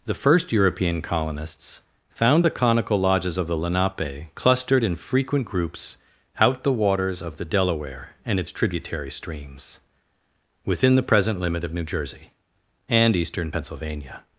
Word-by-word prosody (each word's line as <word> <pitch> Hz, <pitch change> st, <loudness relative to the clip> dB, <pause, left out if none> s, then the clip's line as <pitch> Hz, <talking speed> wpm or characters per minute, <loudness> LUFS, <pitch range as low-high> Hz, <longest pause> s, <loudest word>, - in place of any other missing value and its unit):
The -, -, -2 dB
first 165 Hz, +5 st, +3 dB
European 90 Hz, -5 st, +2 dB
colonists 80 Hz, -1 st, -5 dB, 0.3 s
found 145 Hz, +9 st, +4 dB
the 170 Hz, -2 st, +4 dB
conical 115 Hz, -3 st, +2 dB
lodges 95 Hz, -2 st, +1 dB
of 90 Hz, -2 st, -2 dB
the 85 Hz, -, -1 dB
Lenape 85 Hz, -4 st, -2 dB
clustered 130 Hz, -1 st, +3 dB
in 90 Hz, -5 st, 0 dB
frequent 130 Hz, +9 st, -1 dB
groups 90 Hz, -5 st, -4 dB, 0.4 s
out 130 Hz, +1 st, +4 dB
the 140 Hz, -, +2 dB
waters 95 Hz, -6 st, 0 dB
of 80 Hz, -4 st, -8 dB
the -, -, -5 dB
Delaware 75 Hz, -8 st, -2 dB
and 95 Hz, -, 0 dB
its 90 Hz, -2 st, -4 dB
tributary 85 Hz, -, -3 dB
streams, 70 Hz, -4 st, -7 dB, 0.8 s
within 130 Hz, 0 st, +4 dB
the 130 Hz, -, +4 dB
present 105 Hz, -4 st, +2 dB
limit 85 Hz, -1 st, -2 dB
of 85 Hz, -, -6 dB
New 85 Hz, 0 st, -3 dB
Jersey, 80 Hz, -, -6 dB, 0.6 s
and 115 Hz, -3 st, +5 dB
Eastern 85 Hz, -1 st, -2 dB
Pennsylvania. 75 Hz, -3 st, -7 dB
90 Hz, 145 wpm, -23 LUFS, 80-115 Hz, 0.8 s, and